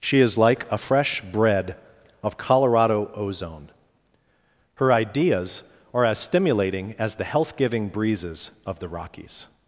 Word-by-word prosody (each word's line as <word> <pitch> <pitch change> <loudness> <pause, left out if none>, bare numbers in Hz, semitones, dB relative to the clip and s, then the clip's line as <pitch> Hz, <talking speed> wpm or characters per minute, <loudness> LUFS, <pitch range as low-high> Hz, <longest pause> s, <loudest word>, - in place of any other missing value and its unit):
She 140 - +3
is 120 -5 +4
like 115 +3 +4
a 105 - 0
fresh 135 +6 +1
bread 105 -1 0 0.5
of - - -5
Colorado 115 -5 +3
ozone. 85 -7 -8 1.0
Her 130 -1 +3
ideas 110 - 0 0.3
are 125 0 +2
as 110 -2 +2
stimulating 105 - 0
as 110 -1 -3
the - - -5
health 150 +1 -1
giving 120 -6 -1
breezes 100 -7 -4
of - - -8
the - - -10
Rockies." - - -11
110 Hz, 135 wpm, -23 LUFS, 100-130 Hz, 1.0 s, is